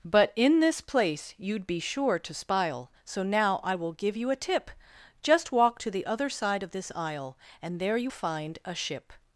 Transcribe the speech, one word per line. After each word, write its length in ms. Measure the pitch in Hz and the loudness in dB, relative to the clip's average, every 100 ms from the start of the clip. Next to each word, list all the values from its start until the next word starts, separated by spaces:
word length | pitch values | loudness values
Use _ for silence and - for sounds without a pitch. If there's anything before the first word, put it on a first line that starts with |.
"But 300 | 170 208 202 | 6 6 6
in 260 | - 262 330 | 6 6 6
this 200 | 320 - | 6 2
place 540 | - 262 185 151 - - | 0 2 2 0 -10 -10
you'd 300 | 190 214 185 | -6 -6 -4
be 120 | 170 | -4
sure 380 | - 277 277 170 | -4 -2 0 0
to 160 | - | -4
spile, 560 | 151 - 196 170 123 123 _ | -12 -2 0 0 -4 -10 _
So 160 | - 196 | -10 -4
now 380 | 190 208 208 190 | 0 2 2 0
I 120 | 180 | -2
will 180 | 185 165 | -2 -4
give 240 | 160 202 214 | -4 -4 -2
you 140 | 247 | -4
a 40 | |
tip: 360 | 262 - 359 - - - - - _ | -2 0 -2 -2 -20 -20 -20 -20 _
Just 300 | - 330 - | 2 2 4
walk 260 | 247 233 233 | 4 4 2
to 120 | 226 | -6
the 140 | 190 - | -6 -6
other 220 | 220 277 | -4 -4
side 340 | - 208 202 | -2 -2 -2
of 80 | 185 | -4
this 200 | 190 - | -10 -8
isle, 420 | 170 160 147 135 - - - | -6 -6 -6 -10 -14 -20 -12
And 180 | 165 175 | -8 -4
there 180 | 185 233 | 0 0
you 120 | 254 | -2
find 500 | - 175 156 156 160 | -4 -4 -4 -6 -10
a 100 | - | -8
ship. 380 | 170 - 139 _ - _ | -6 -6 -6 _ -20 _